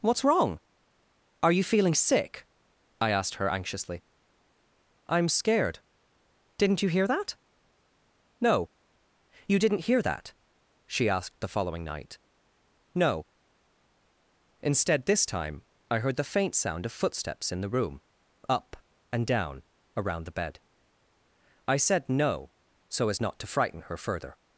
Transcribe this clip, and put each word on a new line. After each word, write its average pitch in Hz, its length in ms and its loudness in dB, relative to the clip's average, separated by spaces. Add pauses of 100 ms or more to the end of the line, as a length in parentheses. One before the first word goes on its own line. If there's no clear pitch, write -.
"What's 233 220 2
wrong? 262 360 4 (840)
Are 165 80 6
you 180 120 4
feeling 196 300 4
sick?" - 540 0 (520)
I 110 120 2
asked 98 240 0
her 98 140 0
anxiously. 95 520 -6 (1040)
"I'm 170 220 2
scared... 170 500 0 (800)
Didn't 196 240 2
you 196 80 2
hear 185 160 2
that?". 302 300 -2 (1040)
"No." 156 300 2 (760)
"You 196 100 2
didn't 202 320 2
hear 240 140 2
that?" - 300 -6 (520)
she - 240 0
asked 92 300 -2
the - 140 -8
following 87 300 -4
night. 76 360 -10 (760)
"No." 123 320 2 (1400)
Instead 143 460 2
this 208 180 2
time 76 380 -6 (260)
I 113 100 0
heard 127 180 0
the - 180 -6
faint 196 200 0
sound 90 300 -2
of 117 60 -4
footsteps - 600 -4
in 92 100 -4
the 101 140 -4
room, 82 260 -2 (460)
up - 300 -4 (340)
and 117 140 -2
down, 82 380 -2 (340)
around 87 280 -4
the 85 140 -8
bed; 80 200 -6 (1080)
I 139 100 2
said 175 320 2
no 131 420 0 (360)
so 113 220 0
as 101 120 -2
not 107 180 -4
to - 80 -10
frighten 113 360 -2
her - 140 -10
further. 82 400 -8 (200)